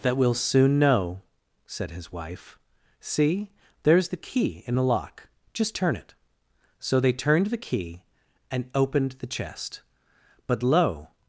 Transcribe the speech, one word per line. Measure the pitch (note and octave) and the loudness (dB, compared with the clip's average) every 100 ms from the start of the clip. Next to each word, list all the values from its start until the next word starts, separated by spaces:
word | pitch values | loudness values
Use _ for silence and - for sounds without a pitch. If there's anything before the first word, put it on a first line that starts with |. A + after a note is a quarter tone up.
"That | B2+ C3 | 0 2
we'll | B2 | 2
soon | A#2+ - C3+ C3+ C#3+ | 2 2 4 6 4
know", | D3 A#2 F2 F#2 _ _ _ _ _ | 4 4 0 -6 _ _ _ _ _
said | - E2+ | -10 -8
his | E2+ E2+ | -8 -10
wife; | F2 D#2+ F#2 - - _ _ _ _ | -12 -10 -12 -16 -20 _ _ _ _
"see, | - - D3+ F#3+ G#3 _ _ _ | -6 0 0 0 -8 _ _ _
there's | D3 F3 F3 | 4 4 2
the | - | -8
key | - B3+ D#3 E2 | -6 -2 -2 -4
in | - B2 | -4 0
the | |
lock, | B2+ A2 C#2+ - - _ _ | 0 0 -4 -18 -20 _ _
just | - A3 - | -4 -4 0
turn | F3+ G2+ | -2 -2
it." | - _ _ _ _ _ _ _ | -8 _ _ _ _ _ _ _
So | - C3 | -2 2
they | B2+ | 2
turned | B2+ D3 D#3 G3 | 0 2 2 2
the | A3+ | -4
key | - A2+ E2+ F2 _ _ _ _ _ | -4 -4 -4 -12 _ _ _ _ _
and | B2+ B2 | -6 -4
opened | C#3 C3+ C#3+ C3+ C3 | 0 0 0 -2 -4
the | B2+ | -10
chest, | - E2 - - - _ _ _ _ _ _ - | -8 -8 -10 -14 -16 _ _ _ _ _ _ -4
but | A2+ | 0
lo! | B2 D#3+ D3 D2+ D2 _ | 2 4 2 -2 -14 _